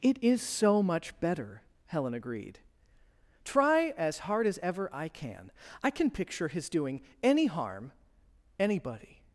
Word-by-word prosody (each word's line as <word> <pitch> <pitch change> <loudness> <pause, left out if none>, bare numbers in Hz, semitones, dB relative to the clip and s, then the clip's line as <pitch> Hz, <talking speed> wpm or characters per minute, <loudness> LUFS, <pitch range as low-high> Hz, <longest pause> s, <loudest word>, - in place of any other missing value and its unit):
"It 265 0 +4
is 240 0 +5
so 210 -3 +4
much 165 -4 -1
better," 125 - -3 0.2
Helen 135 -7 -3
agreed. 120 -3 -9 0.8
"Try 300 +2 +4
as 155 -1 -1
hard 215 +3 0
as 200 -2 +1
ever 185 -1 -4
I 155 +4 -5
can, 100 - -13 0.3
I 265 - +3
can 295 0 +1
picture 180 -5 -4
his 170 0 -6
doing 135 -5 -2 0.2
any 285 +5 +6
harm - - -5 0.7
anybody. 190 - -2
180 Hz, 140 wpm, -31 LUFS, -, 0.8 s, any